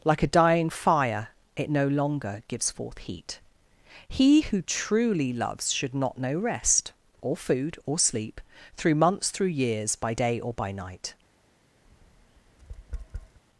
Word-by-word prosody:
Like 155 +1 +2
a - - +4
dying 165 -1 +5
fire 120 -10 +1 0.3
it - - -5
no 140 -2 +1
longer 140 -8 -2
gives 120 - -1
forth - - -12
heat. - - -12 0.7
He 280 +3 +6
who 210 -10 -3
truly 210 - 0
loves 120 -1 -3
should 140 -3 -2
not 135 -2 -3
know 130 +2 -3
rest, 230 +6 +2 0.3
or - - -3
food, 145 +6 -3
or 145 +4 -4
sleep, 110 -8 +1 0.3
through 165 -3 +2
months 165 +6 +3
through 195 - -1
years, 115 - -1
by 115 +2 -4
day 120 0 -1
or 120 +1 -7
by 100 - -6
night. 95 -2 -11
140 Hz, 135 wpm, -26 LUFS, 115-165 Hz, 0.7 s, He